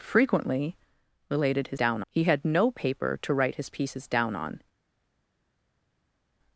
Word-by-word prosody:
Frequently," 180 Hz, -, +2 dB, 0.5 s
related 140 Hz, -2 st, +1 dB
his 135 Hz, -, -8 dB
down," 120 Hz, -4 st, +1 dB
he 165 Hz, -, +1 dB
had 155 Hz, -4 st, +3 dB
no 175 Hz, +10 st, +4 dB
paper 135 Hz, -, -2 dB
to -, -, -1 dB
write 135 Hz, -2 st, +2 dB
his 145 Hz, -, -7 dB
pieces 135 Hz, -1 st, -6 dB
down 120 Hz, -3 st, +1 dB
on. -, -, -7 dB
140 Hz, 130 wpm, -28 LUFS, 130-165 Hz, 0.5 s, no